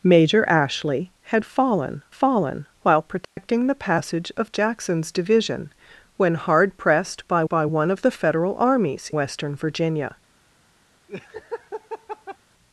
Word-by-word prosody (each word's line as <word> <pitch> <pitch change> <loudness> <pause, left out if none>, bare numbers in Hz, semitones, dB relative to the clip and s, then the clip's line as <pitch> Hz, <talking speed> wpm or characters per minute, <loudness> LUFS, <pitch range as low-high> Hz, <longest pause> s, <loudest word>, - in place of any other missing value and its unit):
Major 180 +4 +6
Ashley 155 +2 +1
had 225 -1 0
fallen 235 - -1
fallen 220 - 0 0.2
while 155 -4 +5
protecting 200 +7 -4
the 275 - +2
passage 170 - -3
of 225 -1 -3
Jackson's 185 -6 -2
division 185 -4 0 0.4
when 175 -4 +2
hard 185 +4 +2
pressed 165 +2 0
by 170 -3 +2
by 160 -2 +1
one 155 +2 0
of 195 0 -2
the 255 - +4
Federal 170 0 0
armies 240 - +1
Western 145 0 -4
Virginia. 155 -1 -3
175 Hz, 115 wpm, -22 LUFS, 155-210 Hz, 0.4 s, Major